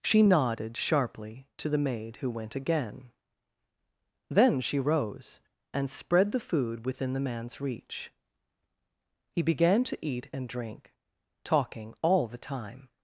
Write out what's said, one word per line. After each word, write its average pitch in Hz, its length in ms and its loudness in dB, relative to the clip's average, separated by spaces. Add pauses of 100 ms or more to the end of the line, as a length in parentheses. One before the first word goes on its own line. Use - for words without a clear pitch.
She 214 200 6
nodded 123 540 4
sharply 120 720 -2 (100)
to - 100 -4
the 147 100 2
maid, 117 400 -2
who 131 120 -2
went 113 260 -6
again; 135 560 -2 (1160)
then 143 320 4
she 139 180 -2
rose 127 640 -2 (320)
and 139 160 -2
spread 202 420 2
the 247 80 0
food 117 460 -2
within 127 260 -2
the 135 80 -2
man's 120 400 -4
reach. - 520 -6 (1200)
He 170 100 0
began 165 420 4
to - 160 -4
eat 127 320 -4
and 131 160 -6
drink, 117 460 -8 (500)
talking 120 580 -2
all 160 260 4
the 117 100 -10
time. 123 520 -10 (140)